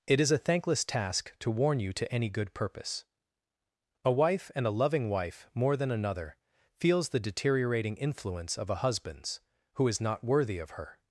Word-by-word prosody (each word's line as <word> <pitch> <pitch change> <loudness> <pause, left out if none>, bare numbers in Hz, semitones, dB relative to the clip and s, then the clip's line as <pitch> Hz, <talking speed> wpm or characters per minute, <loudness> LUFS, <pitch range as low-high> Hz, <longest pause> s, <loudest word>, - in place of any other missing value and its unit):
It 135 0 +6
is 155 0 +5
a 155 - +7
thankless 170 0 +2
task 105 -8 -1
to 115 - -1
warn 135 +5 +3
you 95 -3 -3
to 115 +4 -3
any 120 -2 0
good 105 -2 -4
purpose. - - -5 1.0
A 130 - +5
wife 160 +9 +3
and 135 -3 0
a 110 - +3
loving 125 +2 +2
wife 95 -4 -3
more 135 +4 +2
than 135 -2 -1
another 100 -9 -3 0.4
feels 175 -2 +4
the 130 - +1
deteriorating 115 0 +1
influence 95 - -4
of 105 -2 -6
a 105 - +1
husbands 120 -2 -3 0.3
who 130 - +4
is 110 -3 0
not 110 0 -2
worthy 130 -5 +2
of 80 -2 -9
her. - - -12
120 Hz, 185 wpm, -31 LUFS, 105-140 Hz, 1.0 s, a